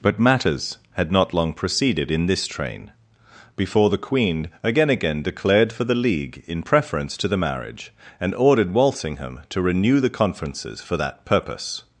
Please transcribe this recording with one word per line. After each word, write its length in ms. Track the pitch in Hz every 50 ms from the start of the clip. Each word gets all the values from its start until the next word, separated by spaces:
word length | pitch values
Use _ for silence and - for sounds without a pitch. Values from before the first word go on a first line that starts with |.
But 180 | - 101 92 98
matters 580 | 113 123 131 127 - 92 73 64 - - - _ _ _ _
had 180 | - 87 80
not 220 | 92 95 92 - -
long 200 | 87 82 82 78
proceeded 560 | - - 90 - - 139 131 104 80 71 71
in 160 | 80 80 85
this 220 | 90 95 - -
train, 440 | - - - 76 62 53 - - - _ _ _ _ _ _ _ _ - - - _ _
before 340 | - 98 - - 110 107 104
the 100 | 95 95
queen 500 | - - 135 131 117 92 82 80 78 85 - _ -
again 260 | 110 117 151 156 147
again 320 | 131 - - 80 78 76
declared 500 | 71 92 87 - - 95 98 104 113 110
for 120 | 110 - 120
the 120 | 120 123
league 480 | 120 120 123 92 76 71 64 - 69 _
in 160 | - 85 82 80
preference 520 | - 147 151 - - - 76 73 71 -
to 100 | - -
the 100 | 92 98
marriage, 560 | 95 87 73 67 64 58 57 58 - - - _ _ - - - _
and 140 | 90 92 -
ordered 400 | - 127 143 139 117 101 87 92
Walsingham 680 | 117 135 139 135 - - 78 76 69 69 64 64 65 - _
to 120 | - 95
renew 380 | 90 90 90 92 98 117 135 143
the 100 | 127 120
conferences 720 | - - 110 95 - - 80 71 67 - - - 53 -
for 160 | - - 87
that 260 | 78 73 65 - _ _
purpose. 600 | - 107 90 - - 60 - - - - - - _ _ _